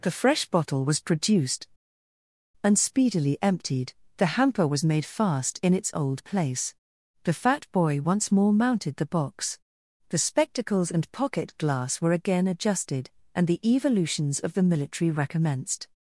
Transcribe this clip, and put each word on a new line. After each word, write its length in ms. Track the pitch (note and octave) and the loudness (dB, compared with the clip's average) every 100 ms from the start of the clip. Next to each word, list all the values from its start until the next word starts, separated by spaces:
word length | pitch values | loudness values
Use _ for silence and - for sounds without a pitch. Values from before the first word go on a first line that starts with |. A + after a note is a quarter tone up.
The 100 | F3+ | -4
fresh 340 | - B3 D#4 | 0 0 0
bottle 380 | - F3 D3+ C#3 | 0 -2 0 -2
was 160 | C3+ D3+ | 0 -2
produced, 680 | - D#3+ - G#3 C3 - - _ _ _ _ _ _ _ _ _ | 0 -2 2 2 2 -4 -10 _ _ _ _ _ _ _ _ _
and 140 | G3+ G#3 | 2 2
speedily 600 | - C4+ B3+ F#3 C#3+ C#3+ | 2 2 2 2 0 0
emptied: 500 | G3+ F#3 - C3 B2+ _ - - | 0 -2 -2 -4 -4 _ -20 -2
the 240 | F3 G#3+ | 0 2
hamper 260 | C4+ A3 D3+ | 2 2 0
was 160 | C#3+ | 2
made 220 | D#3+ D#3 | 2 0
fast 560 | - - G#3+ C#3 B2+ - | -2 -2 0 0 -4 -2
in 120 | F3+ | 2
its 180 | F#3 - | 2 0
old 300 | - C#3 C3+ | -4 -2 -4
place 540 | - G3+ C#3+ B2+ - _ _ _ _ _ | -4 -2 -2 -4 -8 _ _ _ _ _
the 100 | - | -4
fat 320 | D#3+ B3 C#4+ - | 0 0 0 -2
boy 280 | F#3+ D#3+ C#3+ | 0 0 0
once 320 | D3+ G3 - | 0 0 2
more 220 | G3 G3+ | 2 4
mounted 420 | G#3 B3 A#3 D3+ - | 4 2 0 -4 -4
the 160 | D3 | -2
box 460 | E3+ C#3 - - - _ _ _ _ _ | -2 -4 -6 -10 -10 _ _ _ _ _
the 120 | E3+ | -4
spectacles 680 | - - D#4 - - G3 F3 | 0 0 0 -2 -2 0 0
and 200 | F3 D#3 | -2 -4
pocket 440 | - C#4 - - - | -4 -4 -4 -8 -4
glass 420 | D3+ C3 B2+ - | -2 -2 -4 -2
were 120 | E3+ | 0
again 360 | E3+ G3+ F3+ F#3 | 0 0 0 0
adjusted 640 | F3 G#3+ F#3+ - C3+ B2+ _ _ | 0 -2 -2 -4 -6 -6 _ _
and 140 | - E3+ | -2 0
the 120 | F3 | 2
evolutions 760 | A3+ B3+ C#4+ G#3+ D#3+ - C#3+ C#3 | 2 2 2 0 0 -2 -2 -2
of 140 | F3 | -4
the 80 | F#3+ | 0
military 480 | F3+ D#3+ C#3+ - E3+ | 2 2 -2 -2 -2
recommenced. 760 | D3+ C#3 E3 D#3+ C3 - - - _ | 0 -2 0 -2 -2 -6 -10 -12 _